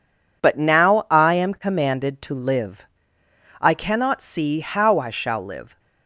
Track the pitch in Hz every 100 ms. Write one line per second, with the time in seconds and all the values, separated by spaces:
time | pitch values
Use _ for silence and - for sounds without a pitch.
0 | _ _ _ _ 156 - 151 156 180 214
1 | - 156 160 175 185 202 202 185 139 131
2 | 139 139 - 135 127 131 104 92 - _
3 | _ _ _ _ _ - 165 165 180 220
4 | 262 - - - 151 156 - 202 220 185
5 | 123 - 123 113 95 76 57 _ _ _